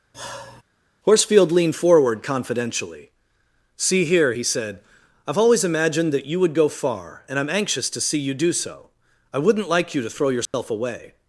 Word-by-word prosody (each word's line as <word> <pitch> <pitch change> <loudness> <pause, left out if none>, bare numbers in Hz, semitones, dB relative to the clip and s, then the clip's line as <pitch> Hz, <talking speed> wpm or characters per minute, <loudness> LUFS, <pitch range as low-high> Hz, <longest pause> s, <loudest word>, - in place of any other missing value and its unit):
Horsfield 210 -5 +6
leaned 170 -2 +2
forward 130 -11 +4
confidentially. 120 -4 -5 0.7
"See 185 -1 +2
here," 170 0 +3
he 120 - -6
said, 105 -4 -3 0.4
"I've 150 +6 -4
always 230 -1 +5
imagined 160 -1 0
that 140 -1 -3
you 170 +5 -4
would 175 -5 +1
go 155 -2 +3
far, 95 - -7
and 135 0 -3
I'm 140 - -4
anxious 200 +4 -1
to - - -5
see 155 - 0
you 135 -1 -4
do 170 +5 0
so. - - -5 0.4
I 130 - -4
wouldn't 215 +4 +1
like 170 0 0
you 145 - -2
to 110 - -8
throw 145 -3 -2
yourself 125 -3 -4
away." - - -7
160 Hz, 170 wpm, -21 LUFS, 135-180 Hz, 0.7 s, Horsfield